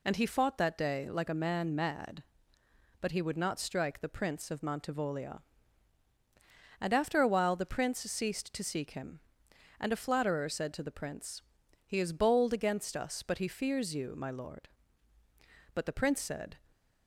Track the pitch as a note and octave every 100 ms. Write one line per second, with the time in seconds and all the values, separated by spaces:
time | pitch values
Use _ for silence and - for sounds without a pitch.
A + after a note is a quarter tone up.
0 | G3 F#3+ A3+ - C4+ - E3+ - D3+ C#3
1 | C#3 E3+ E3 D#3+ D#3+ F3 E3+ D3+ D#3+ D3
2 | - - - _ _ _ _ _ _ _
3 | F3+ F3 D#3+ D#3 F3+ - - F#3+ D#3 -
4 | D3+ - G3 D3 - D3+ D#3 D3 - D3
5 | D3 C#3+ C3 D3 _ _ _ _ _ _
6 | _ _ _ _ - - - - F#3+ A#3+
7 | D4+ D#4 B3+ F#3+ F3+ F3+ F#3 - B3+ B3
8 | - - A3 G3+ - - G3 E3 C#3+ C#3
9 | C3+ E3 _ _ _ - - - G#3+ A3+
10 | - B3+ A3+ D#3+ D3 - D#3 D3+ D3 -
11 | C#3+ C#3+ - - _ _ _ _ _ G3
12 | F3 D#3+ A3 A#3+ A#3+ A3+ G#3 G#3 - -
13 | C3 - - F3 F#3 - C4+ C4+ G3+ D3+
14 | B2+ C#3+ C3+ B2+ B2 - - _ _ _
15 | _ _ _ _ - - - - D#3+ -
16 | C4+ C#4 - - - - _ _ _ _